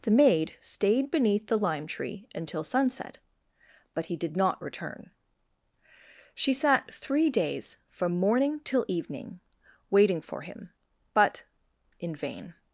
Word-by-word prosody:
The 225 - 0
maid 225 - +5
stayed 245 +8 +2
beneath 215 -9 +2
the 225 - +2
lime 160 -8 -1
tree 205 +6 -7
until 155 -1 -3
sunset, 255 - +1 0.7
but 165 0 -4
he 175 - -3
did 165 0 -5
not 190 0 +1
return. - - -9 1.2
She 270 - +1
sat 275 0 +3
three 305 +3 +1
days 270 - +2
from 175 -1 -2
morning 260 +11 +2
till 260 -4 +1
evening, 195 +3 -6 0.5
waiting 200 -4 +5
for - - -9
him, - - -13 0.4
but - - +4 0.6
in 170 -2 -6
vain. 170 +3 -8
210 Hz, 130 wpm, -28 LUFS, 175-265 Hz, 1.2 s, maid